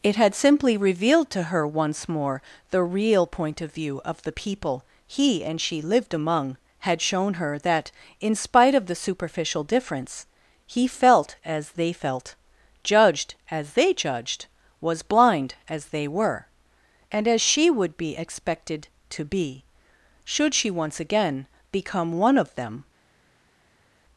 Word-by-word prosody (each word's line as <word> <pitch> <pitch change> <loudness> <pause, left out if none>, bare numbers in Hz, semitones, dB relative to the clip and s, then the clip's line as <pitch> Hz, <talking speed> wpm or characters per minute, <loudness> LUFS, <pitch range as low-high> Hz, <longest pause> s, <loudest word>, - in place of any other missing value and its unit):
It 205 0 +3
had 210 -3 +5
simply 280 -3 +4
revealed 215 - +3
to 185 -3 -2
her 165 -3 -1
once 155 +2 -3
more 140 -4 -3 0.3
the 185 -1 +2
real 190 +1 +2
point 155 -2 -6
of 155 -3 -9
view 150 -4 -6
of 165 - -8
the 155 - -5
people 195 - -6 0.2
he 275 -2 +1
and 160 +1 -6
she 160 -1 -2
lived 225 +7 0
among 155 -5 -2 0.2
had 170 -3 -1
shown 190 +3 +1
her 150 -5 -4
that, 160 -1 0 0.3
in 215 +2 +1
spite 245 +5 +5
of 270 - +3
the 175 -1 -5
superficial 170 -3 -4
difference, 160 - -3 0.4
he 250 +1 0
felt 250 - +5
as 155 -2 -6
they 170 -1 -2
felt, 135 -7 -6 0.5
judged 210 -8 +5 0.2
as 150 -2 -6
they 375 - +5
judged, 130 - -4 0.3
was 165 +1 -3
blind 210 - +4
as 155 -1 -8
they 150 -1 -4
were 200 +9 -2 0.7
and 210 +2 -1
as 230 -1 +4
she 320 +3 +6
would 180 - -2
be 160 -3 -6
expected 165 -1 -7 0.2
to 155 - -8
be, 145 -7 -5 0.6
should 300 -1 +1
she 235 - +3
once 160 -5 -4
again 165 -6 -1 0.2
become 180 -3 -3
one 225 +10 +4
of 175 - 0
them. 120 +2 -9
170 Hz, 150 wpm, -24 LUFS, 155-210 Hz, 0.7 s, she